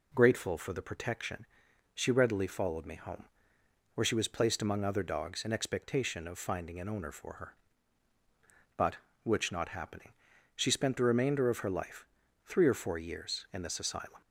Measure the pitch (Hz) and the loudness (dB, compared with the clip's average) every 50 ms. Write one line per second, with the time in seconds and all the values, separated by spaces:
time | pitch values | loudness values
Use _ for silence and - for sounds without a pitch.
0 | _ _ - - 120 123 123 - - 98 85 - - - 90 - - - 104 - | _ _ 6 8 8 8 8 6 -2 -4 -4 -4 -4 -6 -8 -8 -8 -10 -10 -6
1 | - 120 113 - - - - - - _ _ _ _ _ _ _ _ _ _ - | -4 -6 -6 -4 -6 -10 -10 -10 -14 _ _ _ _ _ _ _ _ _ _ -2
2 | - - 120 131 127 117 107 98 98 92 - - 101 90 80 80 78 85 78 - | 0 4 6 6 6 6 4 0 0 -2 0 -2 0 0 0 -4 -6 -8 -12 -10
3 | - - 85 - - - _ _ _ _ _ _ _ _ _ _ _ _ _ - | -10 -10 -10 -10 -14 -20 _ _ _ _ _ _ _ _ _ _ _ _ _ 0
4 | 113 - 120 110 101 - - - 120 113 - - 110 104 101 104 101 101 98 107 | 0 2 2 2 0 -2 2 2 2 2 4 2 0 0 0 0 0 0 0 -2
5 | 90 85 82 76 78 78 92 - - 107 110 107 - - - - - - - 139 | -2 0 -2 -4 -4 -4 -8 -8 -4 -2 -2 -2 -2 -4 -4 -6 -4 -2 -2 -2
6 | 117 - - 87 80 85 90 - - - 98 87 85 80 85 87 90 101 110 104 | -2 -2 -6 -6 -8 -8 -10 -8 -4 -4 -4 -4 -4 -8 -10 -8 -6 -6 -6 -4
7 | 82 73 - - - 82 82 - 92 - - _ _ _ _ _ _ _ _ _ | -6 -8 -10 -10 -14 -14 -12 -12 -12 -14 -14 _ _ _ _ _ _ _ _ _
8 | _ _ _ _ _ _ _ _ _ - _ - _ _ _ - 92 85 - - | _ _ _ _ _ _ _ _ _ -20 _ -20 _ _ _ 0 0 0 0 -4
9 | _ _ _ _ _ 110 107 95 - - 101 87 82 - - 92 76 - - - | _ _ _ _ _ 2 2 2 2 -2 -2 -4 -4 -4 -6 -10 -10 -10 -12 -18
10 | - - _ _ _ _ - - _ _ _ - - 131 - - - 135 123 - | -18 -20 _ _ _ _ -20 -20 _ _ _ -2 2 2 2 2 2 0 2 4
11 | 123 120 117 120 127 139 143 143 127 120 113 - - 104 92 85 - - - - | 4 4 4 4 4 2 2 2 2 2 2 0 -2 -2 -2 -2 -4 -6 -12 -18
12 | - _ _ _ _ _ _ _ _ - - 196 180 139 107 - - 101 85 82 | -20 _ _ _ _ _ _ _ _ -2 4 6 6 6 6 4 -2 -4 -4 -4
13 | 82 85 78 85 85 - - - - _ - 95 87 80 - - - - - 90 | -4 -6 -8 -8 -6 -8 -8 -8 -10 _ -8 -6 -4 -4 -6 -4 -4 -4 -4 -4
14 | - - - - _ _ | -8 -8 -14 -20 _ _